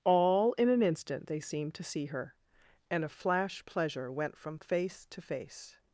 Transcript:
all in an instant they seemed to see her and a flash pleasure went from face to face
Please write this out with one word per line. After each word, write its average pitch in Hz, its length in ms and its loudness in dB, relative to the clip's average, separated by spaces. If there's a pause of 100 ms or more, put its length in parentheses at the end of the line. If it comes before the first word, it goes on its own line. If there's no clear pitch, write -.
all 185 500 6
in 240 160 4
an 247 120 4
instant 160 460 0
they 156 120 -4
seemed 151 360 -6
to - 80 -12
see 147 240 -4
her 135 280 -8 (540)
and 170 140 0
a 151 60 -4
flash 185 560 -2
pleasure 135 460 -4
went 147 260 -4
from 156 220 -10
face 180 500 -2
to - 100 -14
face - 580 -10 (160)